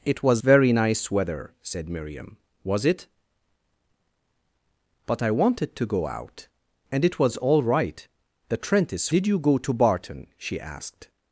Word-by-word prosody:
"It 140 -1 -2
was 125 -4 +4
very 135 0 +7
nice 110 -1 +1
weather," 95 -6 -3
said 85 -2 -8
Miriam, 75 -3 -11 0.3
"was 100 +4 -2
it?" 175 +3 +1 2.0
"But - - -2
I 110 -2 0
wanted 195 - +1
to 120 - -3
go 100 -3 -2
out, - - -12 0.4
and 135 +4 0
it 175 -1 +1
was 130 -5 +2
all 150 +4 +3
right. 120 +1 -1 0.4
The - - -1
Trent 200 -4 0
is - - -2
did 180 +5 +2
you 205 -3 +1
go 145 -2 +3
to 135 +1 -3
Barton?" - - 0
she - - -6
asked. - - -13
130 Hz, 160 wpm, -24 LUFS, 110-150 Hz, 2.0 s, very